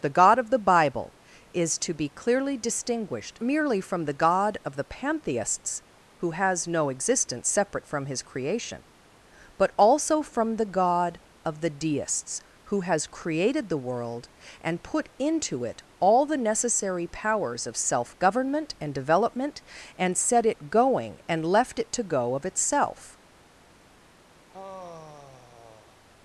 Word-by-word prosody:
The 150 - 0
God 180 - +8
of 240 -4 -2
the 265 - +3
Bible 170 - +3 0.4
is 170 -3 +1
to 175 - -2
be 155 -2 -4
clearly 265 - 0
distinguished 230 -2 -4
merely 265 -4 +1
from 185 -3 -4
the 145 - -3
God 180 +8 +3
of 150 -2 -9
the 140 - -4
Pantheists 305 +4 -3 0.3
who 175 -2 -3
has 185 -1 0
no 160 -4 +1
existence 130 - +1
separate 205 0 0
from 145 -2 -5
His 135 -3 -5
creation, 145 - -6 0.7
but 195 -2 +2
also 290 - +6
from 225 -6 -2
the 225 0 0
God 175 -3 +1 0.3
of 160 -1 -5
the 170 - 0
Deists 150 -1 -3 0.2
who 200 -1 -2
has 165 -5 0
created 200 - -1
the 160 - -1
world 120 -2 -7 0.3
and 165 +1 -4
put 310 -1 -4
into 280 - -1
it - - -10 0.2
all 225 +10 +6
the 310 +1 -1
necessary 215 -6 +1
powers 205 - -2
of 120 - -10
self 120 +1 0
government 260 - +1
and 150 -2 -7
development 230 - 0 0.4
and 180 -1 0
set 235 +2 +4
it 150 -10 -1
going 225 - +2
and 160 -1 -1
left 215 +11 +3
it 230 - -4
to 245 - -2
go 130 - -1
of 140 - -6
itself. 285 +9 0
185 Hz, 140 wpm, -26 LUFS, 155-235 Hz, 0.7 s, God